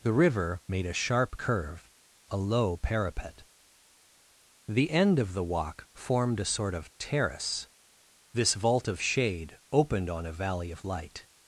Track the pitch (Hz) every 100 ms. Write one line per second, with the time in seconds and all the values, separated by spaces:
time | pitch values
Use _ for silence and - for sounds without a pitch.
0 | 117 113 175 107 85 90 - 95 90 85
1 | - 123 127 - - 110 76 82 - _
2 | _ _ _ 101 98 117 107 87 - 113
3 | 92 - - - - _ _ _ _ _
4 | _ _ _ _ _ _ - 107 143 156
5 | 202 160 104 92 87 85 78 - - -
6 | - 123 123 107 98 - 101 87 78 _
7 | - 143 101 - - - - _ _ _
8 | _ _ _ 113 117 101 117 123 117 90
9 | - - 120 87 80 - _ 139 151 104
10 | 87 82 85 80 95 90 87 85 95 92
11 | 80 - - _